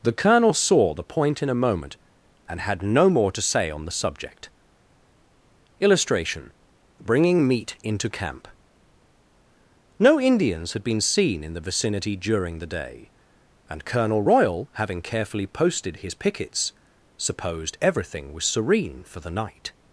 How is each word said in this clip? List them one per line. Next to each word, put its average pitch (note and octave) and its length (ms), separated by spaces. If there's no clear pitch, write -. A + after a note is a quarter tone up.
The A#2 80
Colonel A3 440
saw G2+ 400
the E2+ 80
point D3 400
in C#3+ 60
a B2+ 60
moment, G2+ 420
and E2 120
had G2 200
no A#2 260
more A#2 240
to - 100
say F#2+ 280
on D#2 160
the E2 60
subject. - 580
Illustration: G2+ 760
BRINGING D#3+ 480
MEAT A#2+ 360
INTO A2 260
CAMP. D2+ 380
No C#4 200
Indians D3+ 540
had G#2+ 100
been G#2+ 180
seen A2 420
in D#2 100
the E2+ 80
vicinity G2+ 540
during F#2 420
the D#2+ 160
day, A#1+ 380
and D#2 160
Colonel A2 380
Royal A#2+ 540
having G2 260
carefully G#2 460
posted D#3 500
his - 180
pickets, - 560
supposed E2 640
everything E2+ 520
was D#2 120
serene A2+ 580
for - 160
the E2+ 120
night. G2+ 420